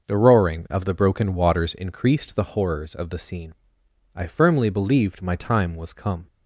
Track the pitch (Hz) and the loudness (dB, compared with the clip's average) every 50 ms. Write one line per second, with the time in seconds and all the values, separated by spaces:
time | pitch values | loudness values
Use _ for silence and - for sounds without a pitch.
0 | _ - 104 101 113 127 123 113 95 85 80 80 80 - - 95 90 95 92 - | _ -4 -2 4 6 8 8 8 6 2 -2 -6 -8 -4 -4 -4 -2 -4 0 2
1 | 101 95 90 - 110 98 92 87 90 87 82 85 85 85 - - 92 95 - - | 2 2 2 0 -2 -2 0 2 2 2 2 2 -2 -4 -4 -8 -10 -10 -8 -2
2 | - 127 143 147 - - - - 98 - - 107 98 90 80 73 78 78 - - | 0 0 0 0 -2 -6 -4 -4 -4 -4 -2 -4 -2 -2 -4 -6 -8 -12 -10 -10
3 | 87 85 87 - - - 92 87 82 80 78 _ _ _ _ _ _ _ _ _ | -8 -8 -8 -10 -10 -12 -12 -12 -12 -14 -20 _ _ _ _ _ _ _ _ _
4 | _ _ _ - - - - - 156 175 165 143 117 107 92 101 98 101 139 139 | _ _ _ -10 -10 -10 0 2 2 4 4 2 0 0 0 -2 0 2 2 2
5 | 110 95 - - 98 90 87 - - - 120 110 92 85 82 82 82 - - - | 2 0 -4 -6 -4 -4 -4 -4 -2 0 0 0 0 -2 -4 -8 -12 -14 -16 -6
6 | - 104 92 82 90 _ _ _ _ | -6 -4 -4 -4 -8 _ _ _ _